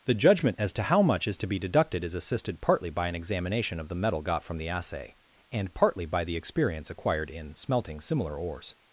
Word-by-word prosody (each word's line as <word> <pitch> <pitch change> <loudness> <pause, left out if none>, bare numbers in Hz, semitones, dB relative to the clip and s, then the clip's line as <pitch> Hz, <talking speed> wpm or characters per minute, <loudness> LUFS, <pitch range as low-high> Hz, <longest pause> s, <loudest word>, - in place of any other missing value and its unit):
The 125 - +3
judgment 170 - +5
as 105 -4 +1
to - - -1
how 200 +5 +5
much 165 - +3
is 105 - 0
to - - -3
be 100 -2 -1
deducted 95 - +2
is 85 +1 -5
assisted 90 - 0
partly - - +2
by 85 0 -2
an 85 - -4
examination 90 +1 -2
of 75 - -10
the 85 - -6
metal 95 -5 0
got - - -2
from 85 - -8
the 80 +1 -6
assay, 90 0 -3 0.3
and 95 -6 -4
partly 85 +2 +2
by 85 +2 -1
the 85 0 -4
experience 80 -1 -1
acquired 80 0 -2
in 80 -2 -12
smelting 80 - -1
similar - - -1
ores. - - -7
90 Hz, 220 wpm, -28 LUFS, 80-105 Hz, 0.3 s, judgment